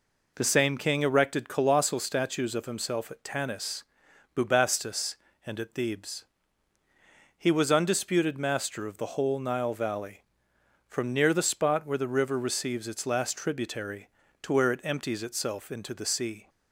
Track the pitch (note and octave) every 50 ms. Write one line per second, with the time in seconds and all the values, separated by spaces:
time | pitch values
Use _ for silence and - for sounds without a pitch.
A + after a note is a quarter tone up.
0 | _ _ _ _ _ _ _ - A#2+ - - D3 C#3 C#3 C#3 B2+ - D#3 C#3+ C#3+
1 | D3 C#3 C3 C#3 C#3 C3+ - C#3+ A#2+ - - - C3 C3+ C#3 D3 C#3+ - C#3+ B2+
2 | - - - C3 C3 B2+ - - B2+ A#2 A2+ A#2 - B2+ A#2+ A2 - - B2 A2+
3 | A2+ - - _ _ - - C#3 C#3 C3 G#2 F#2+ - - - - - _ _ _
4 | _ _ _ - _ _ _ C3+ A#2+ G#2+ B2+ B2 B2+ A#2+ - - - A2+ G#2 -
5 | - - - _ _ _ _ _ _ B2 A2 G#2+ A2+ - _ C3 B2 A2+ G#2+ G2
6 | G2+ - - - - _ _ _ _ _ _ _ _ _ _ _ _ _ _ _
7 | _ _ - - _ _ _ _ - E3+ D#3+ D#3 D#3 C3+ D3+ D#3 F3 F3 G3 -
8 | - - F3+ F3 D#3+ D#3+ C#3+ C#3 C#3 C#3 C#3 C3+ - - - A#2 G#2+ G#2+ G#2 -
9 | A#2 - - - C#3 C3+ C3+ C3+ C3 B2+ B2 B2 B2 A#2+ A#2 A2 A#2 G#2+ G#2 G#2
10 | G2+ G2 G2+ - _ _ _ _ _ _ _ _ _ _ _ _ _ _ - -
11 | A#2+ A#2+ B2 C3+ D3 D#3+ D#3+ F3 E3 - - _ D#3+ D3 D3+ D#3+ D#3 D3 C#3+ C3+
12 | C3+ B2 B2+ C3+ C3+ C3 C#3 B2+ B2 B2 - - - C3 B2 A#2 G#2+ A#2 A2 -
13 | - C3 A#2+ B2 B2 - - - - D#3+ D3 C3 A#2 - - A2+ G#2 G2+ G2+ G2+
14 | G2+ _ _ _ _ _ _ _ - - C#3+ C3+ B2+ B2 A#2+ B2 - D#3 C#3+ C#3
15 | - C3+ A2+ G#2 A2+ G#2+ - - - A#2+ G#2 G2 - - C3+ A#2 G#2 - A#2+ G#2+
16 | G#2+ - - - B2 A2+ G#2+ G#2 - _ _ _ _ _